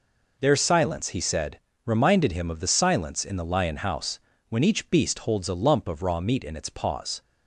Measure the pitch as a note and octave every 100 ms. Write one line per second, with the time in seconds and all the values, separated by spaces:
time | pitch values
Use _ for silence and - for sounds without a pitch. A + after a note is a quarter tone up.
0 | _ _ _ _ C3+ C#3 - E3+ D3 C#2
1 | - F#2 - F2 D2 - _ _ - A2+
2 | D3 G3+ C3+ F2 E2+ D#2+ F2+ - F3+ D3+
3 | D2+ D2 - G2 E2+ F#2 F2 C#2+ G2+ C#2+
4 | - - _ _ _ A2+ F3 - - E3+
5 | - - - G#2+ F2+ F2 B2 C#3 - D#2
6 | F#2 E2+ F#2+ C3 D2 D#2 - - G2 C2+
7 | - - _ _